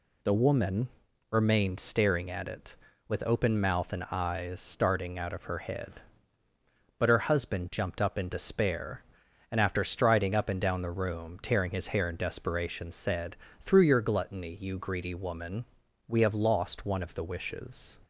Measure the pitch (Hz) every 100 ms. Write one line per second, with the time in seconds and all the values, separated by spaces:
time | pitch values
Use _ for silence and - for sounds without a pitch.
0 | _ _ 107 101 131 139 95 95 123 -
1 | _ _ _ 110 110 107 98 92 - -
2 | 104 87 90 92 90 - - - - _
3 | - 107 - 117 117 107 98 90 90 92
4 | - 92 87 87 87 90 - - 98 92
5 | 87 90 87 90 - 87 - 92 - -
6 | - _ _ _ _ _ _ _ _ _
7 | 113 117 - 151 - 95 92 - 92 -
8 | 101 - 90 - - - 101 82 - -
9 | - _ _ _ _ 113 101 - 98 -
10 | 117 110 98 104 - 95 95 92 87 87
11 | 92 85 82 90 - 110 90 90 - 107
12 | 85 82 87 - - 85 85 - 85 -
13 | - 87 85 - - - - 190 165 123
14 | 110 101 87 95 85 98 95 95 95 90
15 | 87 87 95 82 85 104 123 _ _ _
16 | - 117 107 104 110 101 90 - 101 95
17 | 90 - 82 87 - - 123 - - -